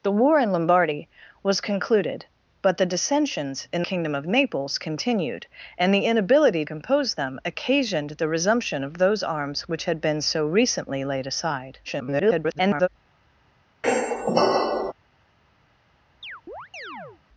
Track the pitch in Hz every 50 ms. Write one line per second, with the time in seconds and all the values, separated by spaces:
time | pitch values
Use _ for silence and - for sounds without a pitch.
0 | - 202 202 208 247 285 320 294 254 208 185 170 165 160 175 180 175 156 147 147
1 | 165 _ _ - - - _ _ - 196 196 - - - 202 190 - - 233 208
2 | 175 139 - - - _ _ _ _ _ _ _ - - 170 - 185 175 185 170
3 | - - 277 294 302 269 - - 143 139 135 - - _ - 175 175 - 190 175
4 | 165 151 147 139 143 170 208 262 285 - - 139 139 135 - - - 165 156 151
5 | - 247 240 202 165 123 98 82 - _ - - - - - - 180 190 196 202
6 | 165 226 226 226 196 180 254 302 311 247 175 160 151 - 156 156 - - 269 294
7 | 277 220 - - 139 135 131 - _ 175 - - - - 262 285 262 214 196 156
8 | 147 147 151 - 165 156 160 165 170 196 226 247 - - 160 143 135 139 165 170
9 | 185 190 214 208 - - 160 151 143 139 143 - - - 165 156 - 180 165 156
10 | 165 156 151 151 147 - - 160 151 151 165 214 254 240 - 170 - - 139 135
11 | 135 139 139 135 127 135 - - - 165 147 131 131 135 - - _ - - 143
12 | 120 131 139 143 180 220 185 165 156 160 - - 185 196 196 - 180 185 _ _
13 | _ _ _ _ _ _ _ _ _ _ _ _ _ _ _ _ - - - -
14 | - - - - - - 107 - - - - - - - - - - - - _
15 | _ _ _ _ _ _ _ _ _ _ _ _ _ _ _ _ _ _ _ _
16 | _ _ _ _ - - 1077 - _ 339 494 762 1077 - - - - - - 855
17 | 679 508 392 339 _ _ _